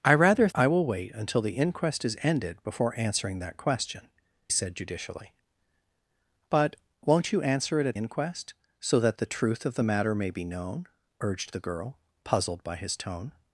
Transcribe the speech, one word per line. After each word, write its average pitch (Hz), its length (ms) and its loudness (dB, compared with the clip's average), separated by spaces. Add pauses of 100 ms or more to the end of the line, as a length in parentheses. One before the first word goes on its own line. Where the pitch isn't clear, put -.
"I 143 120 8
rather 196 400 6
I 127 120 6
will 170 180 2
wait 95 280 -4
until 110 280 0
the 104 160 -2
inquest 160 480 0
is 110 180 -2
ended 131 400 0
before 117 340 -2
answering 101 420 -2
that 87 180 -8
question," - 500 -4 (420)
said 90 280 -2
judicially. - 560 -10 (1160)
"But 151 280 4 (280)
won't 165 280 4
you 185 100 0
answer 139 380 0
it 139 60 0
at 117 100 -2
inquest, 143 600 -6 (260)
so - 200 4
that 113 180 4
the 110 80 0
truth - 400 0
of 127 80 -2
the 123 100 0
matter 107 320 2
may 101 160 -2
be 90 140 -6
known," 90 420 -6 (340)
urged 98 320 -4
the 95 80 -6
girl, 92 380 -6 (240)
puzzled 90 400 0
by 85 140 -8
his 92 200 -8
tone. 95 360 -8 (220)